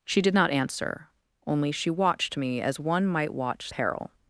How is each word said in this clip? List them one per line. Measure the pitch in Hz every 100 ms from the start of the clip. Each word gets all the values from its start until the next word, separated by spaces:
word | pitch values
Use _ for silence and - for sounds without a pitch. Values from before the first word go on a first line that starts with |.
She | - -
did | 190
not | 196 170
answer, | 139 131 - - - - _ _ _
only | - 147 147
she | 143 170
watched | 165 185 - - -
me | 131 123
as | - 135
one | 151 175
might | 196 165 151
watch | 135 127 - -
peril. | - 107 - - _